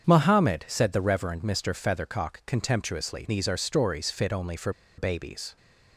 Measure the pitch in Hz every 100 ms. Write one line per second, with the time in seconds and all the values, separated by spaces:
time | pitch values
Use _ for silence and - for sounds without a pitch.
0 | - 170 151 208 143 80 - - 110 101
1 | 95 95 90 85 104 95 - 90 - 90
2 | 82 - 80 - - 120 - 117 - 80
3 | - - 123 104 92 90 - 160 110 76
4 | - - 98 101 90 85 104 - _ -
5 | 98 85 - - - - _ _ _